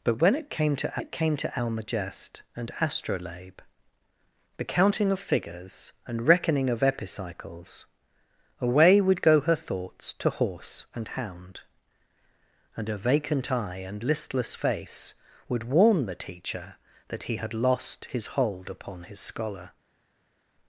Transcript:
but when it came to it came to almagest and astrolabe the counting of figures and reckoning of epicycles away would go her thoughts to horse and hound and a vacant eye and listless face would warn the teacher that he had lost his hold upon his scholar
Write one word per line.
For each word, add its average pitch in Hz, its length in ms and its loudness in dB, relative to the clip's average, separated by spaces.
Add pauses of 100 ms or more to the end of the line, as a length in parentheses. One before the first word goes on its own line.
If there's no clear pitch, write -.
but 117 160 2
when 185 160 6
it - 140 -8
came 151 280 2
to - 240 -4
it - 140 -8
came 160 260 0
to - 220 -4
almagest 110 800 -4 (140)
and 120 240 -6
astrolabe 92 800 -4 (960)
the - 80 -4
counting 196 480 2
of 190 80 0
figures 92 720 -4 (140)
and 117 200 -2
reckoning 147 420 4
of 120 140 0
epicycles 92 1040 -4 (760)
away 156 400 8
would 190 220 2
go 156 180 8
her 165 160 2
thoughts - 580 -8
to - 160 0
horse - 560 -4 (100)
and 117 140 -6
hound 92 520 -8 (1120)
and 110 120 -4
a 107 100 -4
vacant 135 540 0
eye 98 260 -2
and 98 240 -8
listless 131 540 0
face - 580 -4 (340)
would 120 160 -2
warn 165 420 4
the 92 100 -6
teacher 90 600 -10 (320)
that - 160 -8
he 113 120 -2
had 107 180 -6
lost 123 520 0
his - 220 -4
hold 95 400 0
upon 90 360 -10
his - 160 -10
scholar 98 520 -4 (960)